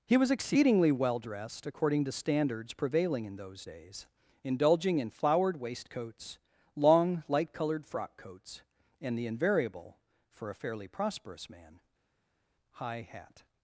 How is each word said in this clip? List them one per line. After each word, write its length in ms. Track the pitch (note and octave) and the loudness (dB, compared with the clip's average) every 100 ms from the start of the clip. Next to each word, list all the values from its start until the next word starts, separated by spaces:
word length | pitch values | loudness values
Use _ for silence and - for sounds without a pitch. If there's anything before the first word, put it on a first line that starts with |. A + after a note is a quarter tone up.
He 120 | _ B3+ | _ 4
was 140 | B3+ | 4
exceedingly 600 | C4+ - B3+ C#4+ G#3 E3 | 0 2 4 6 6 6
well 280 | C3 B2+ A#2+ | 4 0 -2
dressed 460 | A2 G2+ A2 - | -6 -10 -10 -10
according 400 | D3+ - D3+ D3 | -14 -2 0 2
to 60 | C#3 | 0
standards 640 | - - D3 D3 A2+ A2+ | -4 -2 0 0 -4 -10
prevailing 520 | - C#3 D#3 F3+ C3 | -6 0 0 0 -2
in 100 | G#2+ | -4
those 300 | G2 G2 F#2+ | -10 -12 -14
days, 440 | F#2 E2 E2+ - - _ _ _ | -16 -16 -16 -18 -20 _ _ _
indulging 560 | C3+ B2+ D3 E3+ F#3 E3 | -4 2 4 4 4 0
in 120 | A2+ | -2
flowered 480 | - D3+ E3 F#3+ D#3+ | -2 2 2 2 -2
waistcoats, 800 | A#2+ B2 - B2+ A#2 - - - _ _ _ | -8 -10 -10 -10 -10 -14 -18 -18 _ _ _
long, 500 | - D3 E3 F3 F3 - | 4 6 8 6 -2 0
light 240 | C#3+ E3 | -2 -2
colored 320 | - D#3 D#3 | -4 -4 -4
frock 320 | C#3+ A#2+ G2 - | -6 -8 -8 -12
coats, 460 | G2 F#2 - - _ _ _ _ | -18 -18 -18 -20 _ _ _ _
and 180 | C3 A#2 | -6 -4
the 80 | A#2 | -4
invariable 720 | A2+ F3+ G3 A#2 F2+ F2+ _ _ _ _ | -2 0 2 0 -6 -18 _ _ _ _
(for 200 | _ G#2+ | _ -10
a 40 | |
fairly 340 | G2 B2+ A2 G2 | -8 -8 -8 -10
prosperous 600 | - G#3 - G#2 E2+ - | -6 -6 -6 -14 -16 -16
man) 300 | F2+ E2 E2 _ _ _ _ _ _ _ _ _ | -18 -20 -20 _ _ _ _ _ _ _ _ _
high 280 | - B2 A#2 | -10 -8 -8
hat. 420 | G#2+ G2+ - _ _ _ | -10 -16 -18 _ _ _